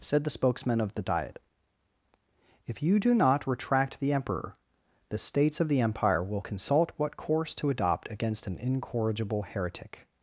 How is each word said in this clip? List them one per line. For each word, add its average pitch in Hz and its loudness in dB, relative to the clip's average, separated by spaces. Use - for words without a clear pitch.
Said 147 2
the 151 -2
spokesman 123 2
of 104 -2
the 104 -2
Diet, 82 -2
"If - -6
you 190 4
do 240 4
not 143 4
retract, 135 0
the 139 0
emperor 131 -2
the 104 -4
states 147 2
of 160 0
the 139 2
empire 107 2
will 101 -4
consult 139 0
what 151 -4
course 156 -2
to 147 -2
adopt 92 0
against 107 -4
an 95 -4
incorrigible 110 -2
heretic." - -6